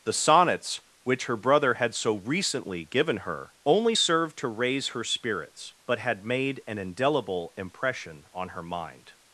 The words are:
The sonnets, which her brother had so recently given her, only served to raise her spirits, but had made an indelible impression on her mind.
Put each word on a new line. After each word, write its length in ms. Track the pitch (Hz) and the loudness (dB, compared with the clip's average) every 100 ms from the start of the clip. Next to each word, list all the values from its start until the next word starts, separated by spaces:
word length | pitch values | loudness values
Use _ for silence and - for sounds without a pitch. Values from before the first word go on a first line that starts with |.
The 100 | - | -2
sonnets, 680 | 101 - 160 170 92 - - _ _ | 2 8 8 8 2 -4 -10 _ _
which 220 | 123 127 | -2 -2
her 120 | - 113 | -2 -2
brother 380 | 120 147 139 | 4 6 4
had 200 | 117 120 | 2 0
so 240 | 107 120 107 | 0 -2 -2
recently 680 | 98 175 185 131 90 87 | -2 -2 -2 -4 -6 -8
given 340 | 78 123 160 - | -2 0 0 -2
her, 380 | 92 76 69 _ 143 | -4 -8 -10 _ 2
only 300 | 190 233 | 4 4
served 440 | 220 - 165 165 - | 2 2 2 0 -4
to 100 | 127 | -6
raise 420 | 107 123 135 - | -2 0 0 -4
her 140 | 123 | -6
spirits, 720 | 110 - 120 95 73 - - - | -4 -4 -2 -4 -6 -16 -18 -14
but 140 | - 117 | -4 -2
had 260 | 120 107 | -2 -4
made 360 | 107 127 135 131 - | -2 -2 -2 -6 -8
an 100 | 110 | -8
indelible 720 | 92 90 135 147 98 90 85 - | -6 0 0 2 0 -4 -4 -10
impression 720 | 92 - 131 - 85 76 76 | -12 -4 -4 -4 -12 -16 -14
on 180 | 90 92 | -10 -8
her 120 | 92 | -10
mind. 520 | 85 87 78 65 - - _ | -8 -8 -8 -14 -20 -20 _